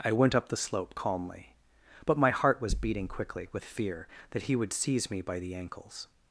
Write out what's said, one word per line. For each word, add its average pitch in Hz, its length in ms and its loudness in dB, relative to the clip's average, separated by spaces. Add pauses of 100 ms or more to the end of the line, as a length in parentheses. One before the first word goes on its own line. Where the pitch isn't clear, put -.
I 113 80 2
went 123 220 6
up 120 160 2
the 113 80 -2
slope - 380 -4
calmly 90 600 -4 (500)
but 151 140 4
my 135 100 8
heart 131 320 4
was 107 140 0
beating 104 320 -2
quickly 90 440 -6
with - 140 -6
fear 90 420 -4 (240)
that 110 120 -4
he 135 120 2
would 113 160 0
seize - 400 -2
me 95 100 -4
by 90 180 -4
the 90 160 -6
ankles. - 520 -12 (240)